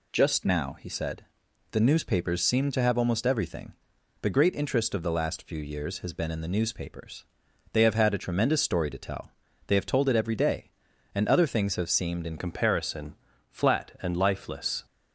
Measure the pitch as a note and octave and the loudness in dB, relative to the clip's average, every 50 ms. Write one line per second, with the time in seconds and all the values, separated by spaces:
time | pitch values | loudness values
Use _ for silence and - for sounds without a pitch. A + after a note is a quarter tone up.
0 | _ _ - - C3+ C#3+ - - - G2 F#2 E2+ C2+ C#2 C#2 - - F2 - - | _ _ 2 2 2 2 2 0 0 2 2 2 0 -2 -8 -10 -12 -12 -6 -4
1 | D#2+ C#2+ C#2 - - _ _ _ _ _ _ _ _ _ - A2 A2 B2+ D#3 E3 | -4 -4 -4 -8 -12 _ _ _ _ _ _ _ _ _ 0 2 4 4 4 2
2 | - - A2+ F2+ F2 - F2 - - - - C3 C#3 C#3+ - C3+ B2 B2 A#2+ A#2+ | 2 0 0 0 0 0 -2 0 0 0 0 0 0 0 0 2 2 2 2 2
3 | A#2+ A#2+ A#2 - - B2+ C3+ A#2 F2+ D2+ - - G1+ - - _ _ _ _ _ | 2 2 0 0 0 0 0 0 -2 -4 -6 -12 -12 -14 -18 _ _ _ _ _
4 | _ _ _ _ - G#2+ F2+ C3 D#3 F3+ - C#3 D3 - - A#2+ G#2+ - - F#2 | _ _ _ _ -4 0 4 4 4 4 2 0 -4 0 0 -2 0 0 -4 -2
5 | D#2+ E2+ E2 E2 D#2+ E2 - - - - E2+ D#2 D2 C#2+ D2 D2 D2 E2+ - - | -2 0 0 0 0 -2 -4 -6 -10 -8 -8 -6 -6 -6 -6 -4 -4 -6 -6 -6
6 | - F2 D#2+ - E2 D#2+ D#2+ D#2+ D#2+ E2 F#2 G#2+ A2+ A2 - - - - - - | -8 -8 -6 -4 -4 -4 -4 -4 -4 -2 0 0 0 -2 -4 -8 -10 -10 -10 -14
7 | - - - - _ _ _ _ _ _ _ _ _ _ - A2 A2+ A2+ G2 A2 | -16 -14 -18 -18 _ _ _ _ _ _ _ _ _ _ 2 4 4 4 6 4
8 | A2 G#2+ G2 F#2 - - F2 F#2 A2 C#3+ D#3 D3 - - - E2+ D#2+ C#2+ C2+ C#2 | 2 2 2 0 -4 -2 0 0 2 2 2 0 0 0 0 0 0 0 -4 -8
9 | - - D2 - - - _ _ _ _ _ _ _ - G2+ G2 - - - C3 | -8 -8 -8 -8 -10 -14 _ _ _ _ _ _ _ 2 2 2 2 2 2 2
10 | C#3+ C3+ A#2+ A2+ A2 A2+ A2+ - C#3 D3 F2 - - _ _ _ _ _ _ _ | 4 4 2 2 2 0 0 0 2 0 0 -2 -8 _ _ _ _ _ _ _
11 | _ _ _ G2+ G#2+ - C3 D#3+ E3+ - - A2+ G2 G2+ - - F2 - - - | _ _ _ 0 2 4 4 4 4 2 2 0 0 0 -2 -2 -2 -2 -2 -2
12 | F2+ E2+ E2+ F2 E2 E2 D#2+ D#2 - F2+ - - A#2+ A2 G2+ E2+ - - - D#2 | 0 -2 -2 -4 -4 -6 -6 -4 -6 -6 -4 0 0 2 2 0 -2 -4 -8 -8
13 | D2 D2+ - _ _ _ _ _ _ _ _ - - C#3 A#2 - - - - - | -8 -10 -12 _ _ _ _ _ _ _ _ 2 2 2 2 2 -2 -10 -14 -6
14 | - F2+ F2 F2 F#2+ G2+ G2 - - - C#2+ C#2 - - - - - _ _ _ | -2 -2 0 2 2 2 2 0 -6 -10 -10 -6 -6 -6 -6 -6 -10 _ _ _
15 | _ _ | _ _